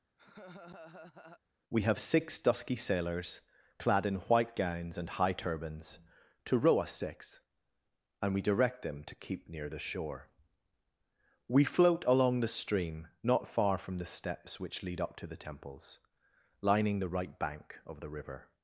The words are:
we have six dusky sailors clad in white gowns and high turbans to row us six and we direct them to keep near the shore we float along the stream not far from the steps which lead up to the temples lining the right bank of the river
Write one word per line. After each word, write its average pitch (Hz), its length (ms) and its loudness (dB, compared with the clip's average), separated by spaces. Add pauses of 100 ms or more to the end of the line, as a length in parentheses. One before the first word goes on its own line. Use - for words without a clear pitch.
(1700)
we 113 140 2
have 107 160 4
six - 400 4
dusky - 380 2
sailors 87 640 0 (380)
clad 101 280 4
in 98 100 0
white 117 380 2
gowns 85 420 -2
and 87 120 -6
high 95 240 2
turbans 80 640 -6 (460)
to 131 120 2
row 131 220 4
us 85 140 -2
six - 480 -6 (840)
and 98 100 0
we 98 80 2
direct 104 420 2
them 73 220 -6
to - 100 -12
keep - 340 -10
near 76 200 -8
the 76 100 -8
shore 76 500 -6 (1200)
we 139 160 6
float 170 420 4
along 127 340 4
the 113 80 2
stream 82 600 0 (140)
not 123 240 2
far 98 320 2
from 92 200 -6
the 90 60 -4
steps - 540 -2
which - 240 -6
lead 90 180 -4
up - 160 -4
to 85 100 -10
the 78 100 -10
temples 71 640 -10 (640)
lining 101 380 2
the 95 100 -2
right 90 300 -6
bank 76 460 -8
of 76 160 -12
the 78 80 -10
river 71 400 -12 (140)